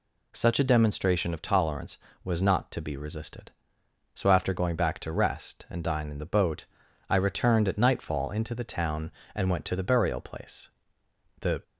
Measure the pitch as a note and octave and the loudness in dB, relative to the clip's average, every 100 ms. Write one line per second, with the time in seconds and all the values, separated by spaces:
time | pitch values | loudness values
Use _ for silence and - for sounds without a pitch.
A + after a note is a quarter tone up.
0 | _ _ _ - A#2+ A#2 C3 A#2+ A2+ - | _ _ _ 0 2 2 4 6 6 2
1 | F#2+ F2+ - E2 - G2 D#2+ D2 F#2 - | 0 0 -2 -4 0 2 2 -4 -8 -10
2 | - _ F#2 F2 G2 F#2 - - D#2 C#2 | -14 _ -4 2 2 2 -2 -8 -6 -8
3 | D2+ D#2 D2+ - - _ _ _ _ _ | -6 -6 -8 -12 -18 _ _ _ _ _
4 | _ - G2 F#2 - F#2 F2 E2+ E2 - | _ -2 4 4 2 0 -2 0 -2 -2
5 | D#2+ E2+ G2 - - - - F2 E2 D#2 | -4 0 0 -2 -10 -16 -10 -4 -2 -2
6 | D2+ D2 D2+ G#2+ F2+ D2+ - _ _ _ | -4 -8 0 2 2 -2 -12 _ _ _
7 | _ G2 F#2+ - A#2+ A2 G2+ G#2 B2 C3 | _ 2 2 2 4 4 2 2 2 2
8 | - C#2 C#2 G#2+ A2+ A#2+ A#2 - E2 D#2 | -4 -4 -2 -4 -4 -6 -6 -2 -2 -2
9 | D#2+ - - - F#2 F2 - F#2 F#2+ B2+ | -6 -10 -12 -2 0 0 -2 -4 2 2
10 | F2+ B1 - - - - - _ _ _ | 2 -2 -6 -14 -10 -10 -12 _ _ _
11 | _ _ _ _ F2+ D2+ _ | _ _ _ _ -2 -2 _